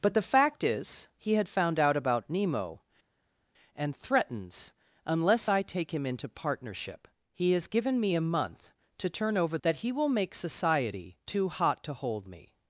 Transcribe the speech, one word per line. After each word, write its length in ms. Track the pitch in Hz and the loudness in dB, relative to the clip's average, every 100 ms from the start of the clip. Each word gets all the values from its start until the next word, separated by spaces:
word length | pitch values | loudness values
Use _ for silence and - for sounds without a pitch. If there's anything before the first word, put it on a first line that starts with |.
But 140 | 202 | 2
the 120 | 208 - | 0 4
fact 360 | 262 285 - | 4 4 2
is 460 | 147 110 - - - | 0 0 -4 -14 -16
he 200 | _ 214 | _ 0
had 120 | 214 196 | 2 2
found 320 | - 170 160 | 0 2 4
out 160 | 147 | 4
about 320 | 147 131 120 - | 4 2 0 0
Nemo, 540 | 180 196 123 90 82 _ _ _ _ _ _ _ _ _ | -2 0 0 -4 -10 _ _ _ _ _ _ _ _ _
and 180 | - 147 | -6 -6
threatens 760 | 139 - 262 - 117 90 - - _ _ _ | -6 2 2 2 -6 -10 -14 -16 _ _ _
unless 440 | - 165 165 226 - | -2 2 4 2 4
I 160 | 196 | 0
take 320 | 196 180 160 | 0 -6 -4
him 100 | 156 | -4
into 240 | 135 123 127 | -4 -4 -8
partnership 800 | - 156 135 120 92 - 82 - _ _ | -6 -4 -4 -6 -10 -10 -14 -20 _ _
he 200 | - 180 | -2 2
has 140 | 180 - | 2 2
given 320 | 226 233 254 | 0 0 0
me 160 | 208 | 2
a 60 | 170 | 2
month 500 | 165 165 98 - - _ _ - | 2 0 -2 -6 -20 _ _ -6
to 100 | 180 | -6
turn 300 | - 220 208 | -2 -2 0
over 180 | 170 160 | 0 0
that 140 | 170 156 | 0 0
he 140 | 233 | -4
will 200 | 254 294 | 0 2
make 240 | 240 185 | 2 0
Society 840 | - 165 - 170 156 117 95 87 - | -4 -8 -2 0 2 0 -4 -10 -16
too 240 | - 202 190 | -6 -2 -2
hot 340 | - 165 131 | 2 0 0
to 100 | - | -6
hold 340 | 123 127 107 98 | -6 -4 -4 -8
me." 280 | 90 - _ | -16 -18 _